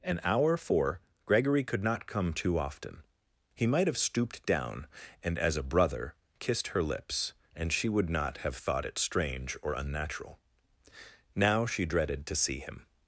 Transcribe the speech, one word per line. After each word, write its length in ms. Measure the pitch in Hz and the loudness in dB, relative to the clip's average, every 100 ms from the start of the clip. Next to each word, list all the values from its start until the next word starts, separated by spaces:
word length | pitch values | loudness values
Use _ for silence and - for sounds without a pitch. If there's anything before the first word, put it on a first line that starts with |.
An 160 | 92 87 | -2 -2
hour 340 | 90 113 156 170 | 2 4 4 2
for, 420 | - 85 69 - _ _ | 2 2 2 -2 _ _
Gregory 380 | - 107 139 143 | 4 4 6 2
could 200 | 131 110 | 2 0
not 240 | 110 113 - | 0 0 -2
come 260 | 107 87 | 0 0
too 240 | 80 90 82 | 0 0 0
often. 460 | 71 - - 50 - _ _ _ _ | 0 -6 -12 -14 -20 _ _ _ _
He 120 | - 117 | -2 2
might 200 | 147 185 | 4 2
have 100 | 123 | 0
stooped 480 | - - 120 - | 0 0 -2 -2
down 420 | - 80 60 55 - - - - | 0 0 0 -8 -12 -16 -20 -6
and 140 | 85 82 | -4 0
as 200 | 82 73 | 0 0
a 60 | |
brother 520 | 67 82 82 58 67 - _ _ | 2 4 4 2 -8 -12 _ _
kissed 280 | - 120 - | -2 -2 0
her 120 | 98 | 0
lips, 520 | 78 - - - - - _ | 0 -2 -4 -6 -6 -8 _
and 180 | 80 80 | -6 -2
she 160 | - 113 | 0 2
would 200 | 104 87 | 2 2
not 300 | 80 71 - | 0 -2 -2
have 180 | 73 65 | -6 -4
thought 280 | - 69 | -2 -2
it 140 | - - | -2 -4
strange 580 | - 92 76 64 65 - | 0 0 0 -4 -8 -6
or 120 | 76 | -4
unnatural. 640 | 65 71 71 82 - - 80 _ _ _ _ - - - - _ | -2 -2 -4 -4 -6 -10 -14 _ _ _ _ -20 -20 -20 -20 _
Now 320 | - 104 107 120 | 2 4 4 2
she 180 | - | 0
dreaded 420 | 85 85 76 71 71 | 2 2 2 -2 -4
to 80 | |
see 240 | - - 65 | -2 -2 -4
him. 280 | - - - _ | -8 -14 -18 _